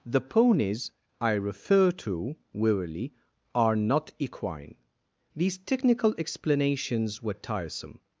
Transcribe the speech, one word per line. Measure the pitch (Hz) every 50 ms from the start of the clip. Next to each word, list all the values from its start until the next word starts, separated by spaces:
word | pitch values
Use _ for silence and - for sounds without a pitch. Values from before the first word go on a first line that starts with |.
| _
"The | 117 120 131
ponies | 254 - - 226 247 247 220 156 107 98 104 127 - - _ _ _ _ _ _
I | 117 113
refer | 107 104 98 101 98 - - - 196 196 190 180
to," | 175 180 - 110 92 82 90 127 156 _ _ _ -
wearily, | 104 110 110 107 98 90 82 78 85 117 147 _ _ _ _ _ _ _ _ _
"are | 120 117 113 110
not | 110 107 107 135 151 - - _ _
equine." | 143 123 - - - 95 80 73 71 - - _ _ _ _ _ _ _ _ _ _ _ _
These | 151 170 190 180
technical | - _ - 269 262 - 247 240 240 - 220 214
explanations | - 160 - - - - 156 147 143 139 143 143 127 - - 127 113 110 110 101 - 117
were | 107 98
tiresome. | _ - - 110 98 87 78 - - - 78 80 - _ _ _ _